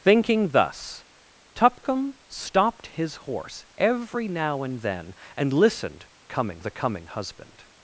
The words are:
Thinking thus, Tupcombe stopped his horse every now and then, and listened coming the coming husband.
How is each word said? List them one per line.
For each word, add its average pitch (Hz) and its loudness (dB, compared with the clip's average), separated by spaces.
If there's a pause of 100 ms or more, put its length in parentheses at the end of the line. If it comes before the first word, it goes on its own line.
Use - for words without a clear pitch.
Thinking 220 4
thus, - 0 (480)
Tupcombe 262 0 (120)
stopped - 0
his 160 -6 (100)
horse - -8 (100)
every 240 -2
now 156 -4
and 127 -6
then, 92 -6 (240)
and 139 0
listened 139 2 (200)
coming 98 -4
the 92 -8
coming 98 -6
husband. - -14 (180)